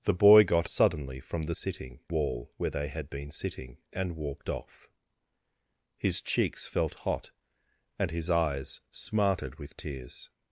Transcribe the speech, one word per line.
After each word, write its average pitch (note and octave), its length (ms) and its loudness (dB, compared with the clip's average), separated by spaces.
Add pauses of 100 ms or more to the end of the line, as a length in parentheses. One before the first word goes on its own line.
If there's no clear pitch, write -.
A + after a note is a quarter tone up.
The G#2 100 2
boy G#2 300 10
got F2 260 2
suddenly D2 500 0
from D#2+ 240 -4
the D#2+ 120 -2
sitting B1+ 560 -6
wall C#2 480 -2
where F2 140 -2
they D2 180 -4
had D2 220 -8
been C#2+ 200 -6
sitting, C2 480 -6 (140)
and F2+ 240 -4
walked D2 320 -6
off. - 400 -8 (1080)
His - 260 0
cheeks - 440 -2
felt D#2+ 280 -2
hot, - 360 -6 (680)
and F2+ 120 0
his E2+ 200 -4
eyes D2+ 500 0 (100)
smarted G2 680 -2
with D2 180 -10
tears. C2 540 -8 (200)